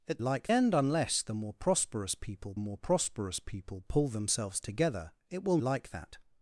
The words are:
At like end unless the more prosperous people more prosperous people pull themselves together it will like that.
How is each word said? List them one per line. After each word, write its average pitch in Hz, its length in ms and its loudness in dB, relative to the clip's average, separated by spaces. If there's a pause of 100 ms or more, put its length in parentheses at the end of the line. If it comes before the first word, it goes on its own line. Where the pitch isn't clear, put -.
At 160 140 -4
like 131 300 -2
end 240 260 6
unless 143 480 2
the 110 120 -6
more 107 180 -4
prosperous 110 600 0
people 101 440 -8
more 104 180 -4
prosperous - 640 0
people 95 500 -10
pull 147 200 2
themselves 107 520 -2
together 104 520 -2 (180)
it 185 140 -8
will 180 160 4
like 127 300 0
that. - 280 -12 (240)